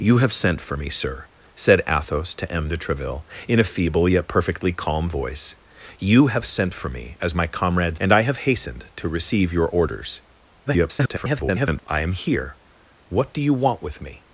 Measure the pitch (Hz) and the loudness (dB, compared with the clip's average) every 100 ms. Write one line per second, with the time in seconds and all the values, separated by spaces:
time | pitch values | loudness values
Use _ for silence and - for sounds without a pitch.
0 | 101 120 123 - 98 71 - 73 71 - | 6 4 4 4 2 0 -4 -8 -2 0
1 | 67 65 - _ - - - 95 - 78 | -2 -6 -16 _ -20 -2 6 6 4 -2
2 | 76 76 85 - - 85 78 80 - 71 | 0 -4 -4 -8 -6 -4 -4 -4 -4 -4
3 | 67 67 - - - 113 104 - 85 82 | -4 -8 -10 -16 0 2 2 0 0 2
4 | 90 90 87 - 87 82 92 87 - 78 | 4 2 2 0 0 -2 -4 -2 -2 -2
5 | 85 82 64 69 - - _ - - - | -2 -4 -6 -6 -6 -8 _ -20 -20 -4
6 | 95 117 139 117 - - 92 - 73 62 | 2 4 4 0 0 2 0 -4 -8 -8
7 | 58 - 90 85 82 - 90 87 85 80 | -12 -4 -2 -2 -4 0 0 2 0 0
8 | 95 107 117 131 - 123 - 60 - - | 4 4 4 0 0 0 -2 -8 -16 -8
9 | 85 82 - 104 90 85 82 87 80 53 | -4 -2 0 2 2 2 2 2 0 -2
10 | - - _ _ _ _ - 139 82 - | -6 -8 _ _ _ _ 0 2 2 2
11 | 135 - 123 143 69 98 135 131 - 78 | 0 0 -4 -2 0 0 0 -2 -4 -4
12 | 80 92 - 76 65 - _ _ _ _ | -2 -2 -2 -2 -4 -14 _ _ _ _
13 | _ 98 131 - 143 135 113 117 76 - | _ -2 -2 -2 0 2 2 0 -8 -10
14 | 71 - _ | -14 -14 _